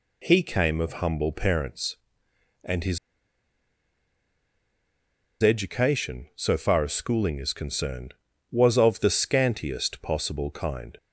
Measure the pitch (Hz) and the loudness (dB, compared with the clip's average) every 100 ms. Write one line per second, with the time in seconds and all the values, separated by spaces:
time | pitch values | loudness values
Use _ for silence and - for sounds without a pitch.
0 | _ _ - 185 175 101 82 80 80 - | _ _ 4 4 4 0 2 2 -2 -2
1 | 85 78 76 - 98 82 65 - - - | -2 0 -2 0 0 0 -2 -8 -10 -10
2 | _ _ _ _ _ _ - 90 92 87 | _ _ _ _ _ _ -6 -4 -2 -6
3 | _ _ _ _ _ _ _ _ _ _ | _ _ _ _ _ _ _ _ _ _
4 | _ _ _ _ _ _ _ _ _ _ | _ _ _ _ _ _ _ _ _ _
5 | _ _ _ _ 110 113 - - 127 143 | _ _ _ _ 4 4 -4 0 0 0
6 | - 62 65 - - 85 - 85 76 - | -4 -10 -14 -6 0 0 4 2 2 -4
7 | - 113 98 71 67 - 73 - 71 64 | -2 0 0 -2 -6 -6 -6 -4 -6 -6
8 | 62 - _ _ _ 120 123 117 113 104 | -12 -18 _ _ _ 4 4 6 4 4
9 | 104 - - 135 131 110 71 62 - - | 0 0 0 2 2 0 -6 -4 -6 -6
10 | - 78 - 76 71 - 80 65 55 - | -4 -4 -4 -4 -6 -4 -6 -6 -12 -18
11 | _ | _